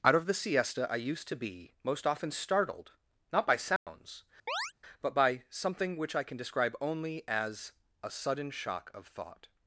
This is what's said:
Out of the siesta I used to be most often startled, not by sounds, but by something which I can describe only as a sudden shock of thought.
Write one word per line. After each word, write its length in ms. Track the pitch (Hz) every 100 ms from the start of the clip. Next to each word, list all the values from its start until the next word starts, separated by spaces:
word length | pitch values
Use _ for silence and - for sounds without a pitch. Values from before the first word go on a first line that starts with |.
Out 120 | -
of 100 | 165
the 80 | 170
siesta 580 | 190 220 139 117 - 127
I 40 |
used 320 | 117 120 160 -
to 80 |
be 380 | 143 113 90 85 _
most 240 | 127 147 147
often 240 | 147 160
startled, 600 | - - 196 190 - - _ _ _ _
not 120 | 180 -
by 120 | 123
sounds, 640 | - 190 - - - - _ - - 659 1047 _ - -
but 140 | 139
by 300 | 139 131 127 _
something 480 | - 190 185 185 170
which 200 | 156 151
I 80 |
can 120 | 139 127
describe 400 | 123 131 120 -
only 420 | 143 160 160 156 -
as 440 | 110 110 107 - _ _ _
a 80 | 104
sudden 400 | - 135 135 143
shock 400 | - - 90 -
of 140 | 101 98
thought. 400 | - 87 - - _